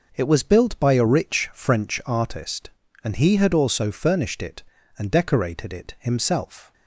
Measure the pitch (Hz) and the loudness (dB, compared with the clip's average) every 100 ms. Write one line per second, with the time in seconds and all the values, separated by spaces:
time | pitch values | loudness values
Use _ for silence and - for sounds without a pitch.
0 | _ - 131 151 - 214 240 - 139 131 | _ -6 2 2 4 4 4 0 2 4
1 | 113 147 - - - - - 117 104 - | 4 2 2 -6 -6 -6 0 0 -2 -8
2 | - 117 117 80 78 - - _ _ _ | -4 -4 -2 -6 -8 -10 -12 _ _ _
3 | 113 98 160 202 196 165 135 - 107 - | -6 0 2 4 2 2 0 0 -2 -2
4 | 156 185 113 - 87 - - _ _ - | -2 0 -2 -6 -10 -12 -20 _ _ -10
5 | 104 160 175 131 87 82 101 90 - - | -2 0 2 0 0 -6 -10 -12 -14 -8
6 | 117 120 - 165 - - - _ | -4 -2 0 -2 -4 -16 -20 _